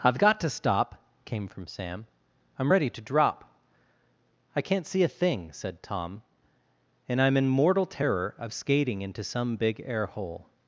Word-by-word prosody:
"I've 125 0 +5
got 210 +1 +6
to 165 - 0
stop," 125 - 0 0.2
came 105 -3 -5
from 95 -1 -14
Sam. 90 +5 -8 0.5
"I'm 135 +7 +3
ready 185 -9 +5
to 115 - -12
drop." 140 +8 +1 1.0
"I - - +2
can't 190 -5 -1
see 190 -1 +2
a 170 - +4
thing," 125 - -1
said - - -9
Tom. 90 +5 -6 0.9
"And 125 +1 +2
I'm 135 0 +6
in 135 0 +4
mortal 175 +9 +5
terror 105 - -1
of 115 -2 -8
skating 140 -8 +1
into 100 +2 -7
some 120 -1 -2
big 110 -1 0
air 110 -5 -2
hole." 95 -3 -9
120 Hz, 170 wpm, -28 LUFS, 100-145 Hz, 1.0 s, got